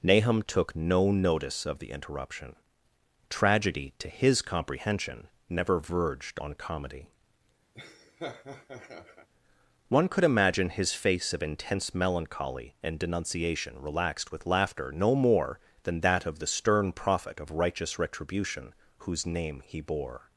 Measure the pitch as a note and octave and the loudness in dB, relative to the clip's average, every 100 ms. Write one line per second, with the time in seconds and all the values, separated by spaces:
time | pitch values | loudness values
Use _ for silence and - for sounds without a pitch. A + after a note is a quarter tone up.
0 | F2 G#2 A2+ A2 - F#2+ E2 E2 E2 F#2 | 8 6 6 0 2 0 0 -2 2 4
1 | G2 G2+ F#2 D#2+ C#2+ - - C#2+ D#2+ C#2+ | 4 4 2 2 -2 -6 -6 -6 -8 -12
2 | - C#2+ C2+ - C2+ - _ _ _ _ | -10 -10 -10 -12 -16 -18 _ _ _ _
3 | _ _ _ - G2+ G#2+ G#2 D2 C#2 _ | _ _ _ 2 4 6 2 -2 -8 _
4 | - - B2+ B2+ - F2 E2 C#2 - G#2 | -14 2 4 4 0 -4 -4 -4 -2 -2
5 | - A#1+ - _ _ F2 F2+ F2+ D2+ F2 | -4 -10 -18 _ _ -2 2 0 2 0
6 | E2 C2+ - - D2 - - D#2+ C#2 C2+ | 0 -2 -12 -10 -10 -10 -8 -6 -8 -12
7 | C#2 _ _ _ _ _ _ - - - | -18 _ _ _ _ _ _ -20 -20 -20
8 | _ _ D#3 - C3+ C#3 _ C3 - - | _ _ -12 -12 -16 -18 _ -18 -16 -18
9 | - - - _ _ _ _ _ _ C3+ | -18 -20 -20 _ _ _ _ _ _ 4
10 | F3+ - E3+ A2+ G2 F#2 F2+ - F#2 - | 4 4 4 6 4 4 0 0 -2 2
11 | G2+ F2+ - D#2 D#2 D#2 - G2 - F2+ | 2 2 -2 -4 -4 -6 -4 -4 -2 0
12 | F#2 F2 - - C#2 C2 A#1 _ D2+ D#2+ | 2 0 -4 -6 -6 -6 -10 _ -8 -4
13 | E2+ E2+ E2 F2 E2+ D#2+ - C2 D2 D#2 | -2 -2 -4 -2 -2 -2 -6 -10 -4 -2
14 | F2 - - - F2 F#2 G2 - C2 D2+ | -2 -4 -8 -8 0 2 2 -2 -8 2
15 | G#2 C#3 B2 G2+ B1+ - _ _ - E2+ | 2 4 6 6 4 -6 _ _ -4 2
16 | F2+ F2+ E2+ D#2 D#2+ - - G#2 G2 - | 2 2 0 -4 -4 0 4 4 2 0
17 | - F#2 - - - D#2 F2 - E2 - | 0 0 -2 -12 -6 0 0 0 -6 -2
18 | E2 - D#2 F#2+ F#2+ - C2 - _ _ | -4 -4 -6 -4 -4 -6 -12 -20 _ _
19 | - E2 F2 E2+ D#2+ C#2 - D#2+ D2+ D2+ | -6 -4 -2 -2 -4 -8 -10 -10 -6 -6
20 | C2+ B1 - | -6 -12 -18